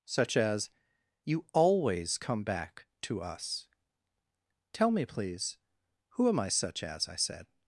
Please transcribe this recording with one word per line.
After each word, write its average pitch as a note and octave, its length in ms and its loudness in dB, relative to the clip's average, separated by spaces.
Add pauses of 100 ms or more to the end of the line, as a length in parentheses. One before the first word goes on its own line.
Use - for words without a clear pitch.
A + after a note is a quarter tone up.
Such - 320 0
as G#2+ 320 2 (560)
you D#3 280 -2
always D#3 640 4
come G#2+ 300 -4
back F2 400 -6 (160)
to G2 200 -4
us." - 460 -8 (1040)
"Tell A3+ 200 4
me, F#3+ 140 2
please, F#2 520 -6 (520)
who B3 180 2
am F3+ 120 4
I G2 80 -2
such - 340 -2
as?" D#2 260 -6
I E2+ 80 -12
said. - 300 -6 (220)